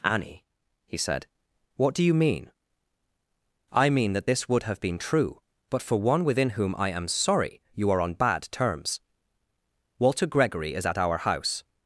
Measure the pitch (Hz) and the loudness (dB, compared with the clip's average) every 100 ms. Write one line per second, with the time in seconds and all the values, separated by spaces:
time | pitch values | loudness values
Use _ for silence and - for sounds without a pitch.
0 | - 107 - - _ _ _ _ _ 85 | 0 -2 -4 -16 _ _ _ _ _ -6
1 | - 67 - _ _ _ _ - 139 139 | -4 -4 -6 _ _ _ _ 0 0 2
2 | 175 160 156 78 - _ _ _ _ _ | 2 4 2 0 -8 _ _ _ _ _
3 | _ _ _ _ _ _ _ 120 143 139 | _ _ _ _ _ _ _ 2 4 4
4 | 107 98 - 127 - 123 - 98 95 87 | 2 0 0 -2 2 0 0 -4 -2 -4
5 | - 160 98 - _ _ _ 127 - 110 | 0 0 0 -4 _ _ _ -6 0 0
6 | 110 156 165 123 131 107 95 - 98 87 | 2 2 2 2 0 0 -2 0 -2 -2
7 | 87 - - 196 87 - _ - 101 95 | -4 -2 0 0 0 -6 _ -2 2 2
8 | 87 85 123 82 - - 123 78 - - | 0 0 0 0 -6 -2 -2 -2 -8 -10
9 | _ _ _ _ _ _ _ _ _ _ | _ _ _ _ _ _ _ _ _ _
10 | 123 143 165 139 120 87 78 76 90 95 | 0 2 0 2 2 0 -4 -4 -4 0
11 | 87 85 107 78 - - _ _ | 0 0 0 -2 -4 -8 _ _